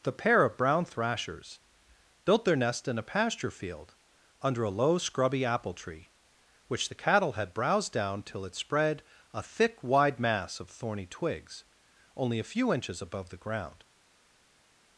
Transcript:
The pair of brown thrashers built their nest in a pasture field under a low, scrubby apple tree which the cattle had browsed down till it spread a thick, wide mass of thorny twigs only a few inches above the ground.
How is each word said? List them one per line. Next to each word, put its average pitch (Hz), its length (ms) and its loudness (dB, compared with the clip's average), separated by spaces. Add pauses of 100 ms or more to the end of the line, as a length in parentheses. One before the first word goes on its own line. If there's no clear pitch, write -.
The 135 80 -2
pair 214 320 4
of 123 140 2
brown 147 280 2
thrashers - 720 -6 (640)
built 226 200 4
their 175 100 4
nest 120 320 0
in 120 100 -2
a 110 60 -4
pasture 214 480 -2
field 85 440 -12 (460)
under 123 220 0
a 107 80 2
low, 135 260 4
scrubby 131 480 0
apple 117 280 -2
tree 80 380 -14 (560)
which - 200 -2
the - 80 -8
cattle 180 380 2
had 98 200 -4
browsed 170 380 0
down 101 320 -2
till 95 220 -8
it 92 100 -10
spread 156 480 0 (300)
a 107 100 -6
thick, - 400 0
wide 139 380 4
mass 107 400 0
of 87 80 -10
thorny 104 360 -6
twigs - 600 -6 (500)
only 117 240 0
a 107 60 -4
few 240 280 0
inches 110 280 -4
above 92 280 -8
the 92 80 -14
ground. 98 380 -6 (1200)